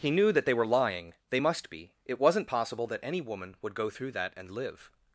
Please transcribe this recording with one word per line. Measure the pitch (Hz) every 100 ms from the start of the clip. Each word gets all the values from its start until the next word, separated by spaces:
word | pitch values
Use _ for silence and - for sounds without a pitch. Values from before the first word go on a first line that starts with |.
He | 147
knew | 165 208
that | 156 135
they |
were | 120
lying; | 113 123 120 90 85 - _
they | 127
must | 151 175 -
be; | 80 85 _ -
it | 123
wasn't | 143 196 -
possible | 120 113 113 117
that | 110
any | 131 180
woman | 127 101 92 -
would | 107
go | 104 110
through | - 131
that | 104 92 -
and | 92
live. | 104 123 76 - _ _